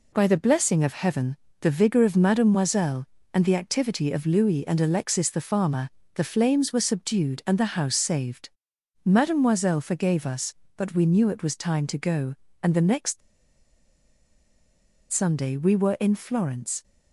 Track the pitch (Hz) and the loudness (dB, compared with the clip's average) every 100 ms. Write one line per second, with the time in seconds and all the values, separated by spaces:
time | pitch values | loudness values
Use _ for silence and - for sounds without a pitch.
0 | _ - 202 180 226 320 - 165 147 - | _ 0 4 4 4 2 2 2 0 0
1 | 190 143 127 139 - _ 165 147 214 247 | -2 0 -4 -6 -14 _ -2 2 2 4
2 | 226 180 185 220 220 196 190 214 165 131 | 4 4 4 4 4 2 2 0 0 -4
3 | 135 - _ 185 185 185 180 - 247 - | -8 -20 _ 0 2 0 -2 -4 -2 -2
4 | 143 151 156 180 220 151 - 165 160 180 | -2 -2 0 2 2 0 0 0 2 0
5 | - - 160 170 - 208 175 135 131 - | -2 -4 -2 -4 -4 -2 0 -2 -6 -12
6 | _ - 165 220 233 285 269 247 - 196 | _ -6 -4 0 2 2 0 -2 -2 -4
7 | - 208 143 135 - 190 220 175 139 - | -2 -2 -2 -4 -2 -2 0 -2 -2 -2
8 | - 156 127 123 - _ _ _ _ _ | -2 -2 -4 -10 -18 _ _ _ _ _
9 | 190 202 311 311 254 208 185 156 - 170 | 2 4 4 2 2 2 0 -2 -2 -2
10 | 185 175 139 131 - - - - 190 175 | 0 0 -4 -6 -10 -12 -20 -8 -4 0
11 | 165 180 226 - 156 - 175 156 147 147 | 2 4 2 0 -6 -4 -4 -2 -2 -4
12 | 180 160 131 139 - _ 175 165 170 277 | -4 -2 -4 -8 -18 _ 0 2 2 0
13 | - - _ _ _ _ _ _ _ _ | -4 -10 _ _ _ _ _ _ _ _
14 | _ _ _ _ _ _ _ _ _ _ | _ _ _ _ _ _ _ _ _ _
15 | _ - 185 151 135 135 175 202 196 196 | _ -2 -2 0 -4 -2 0 2 0 0
16 | 208 208 - 247 160 127 123 - _ _ | -2 -2 -4 -4 -4 -6 -8 -10 _ _
17 | _ | _